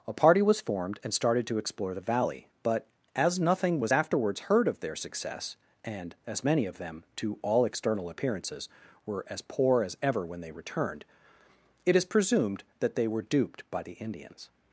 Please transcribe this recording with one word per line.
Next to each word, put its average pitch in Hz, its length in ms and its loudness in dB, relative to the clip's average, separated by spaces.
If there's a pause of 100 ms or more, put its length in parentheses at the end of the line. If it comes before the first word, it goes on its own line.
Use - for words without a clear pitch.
A 113 60 -10
party 175 280 6
was 208 200 4
formed 95 420 -4
and 110 100 -4
started 120 340 2
to 113 100 0
explore 101 360 -4
the 92 80 -6
valley, 113 460 -2 (160)
but, 113 240 0 (280)
as 175 240 2
nothing 170 400 2
was 117 140 2
afterwards 131 500 2
heard 208 280 4
of 107 120 -4
their 78 140 -6
success, - 640 -8 (260)
and, 95 320 -8 (100)
as 107 200 -6
many 139 220 2
of 90 120 -10
them, 82 240 -10 (140)
to 104 260 -4
all 113 220 4
external 101 440 -2
appearances, 85 600 -6 (360)
were 101 240 -6
as 98 120 -8
poor 127 420 2
as 92 180 -6
ever 123 240 0
when 87 160 -8
they 80 120 -10
returned, 82 520 -6 (800)
it 180 120 4
is 180 80 2
presumed 170 580 0 (180)
that 120 140 0
they 117 140 0
were 110 140 -2
duped - 480 -2
by 87 120 -4
the 90 100 -12
Indians. - 580 -12 (220)